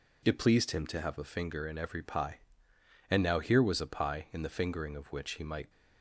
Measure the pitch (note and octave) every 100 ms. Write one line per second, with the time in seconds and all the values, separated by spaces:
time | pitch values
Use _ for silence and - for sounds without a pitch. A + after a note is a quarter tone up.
0 | _ _ - - A#2+ A#2 - F2+ D2 E2+
1 | D#2+ D2+ D2 - E2+ D2+ D#2 D#2+ E2 E2+
2 | D#2 D#2+ D2 - _ - _ _ _ -
3 | _ G2 F2 E2+ - B2 A#2 E2+ D2+ -
4 | D2 D2 - E2 D#2 - F2+ E2 D2+ D2
5 | - C#2+ - - D#2 D#2 D2+ _ _ _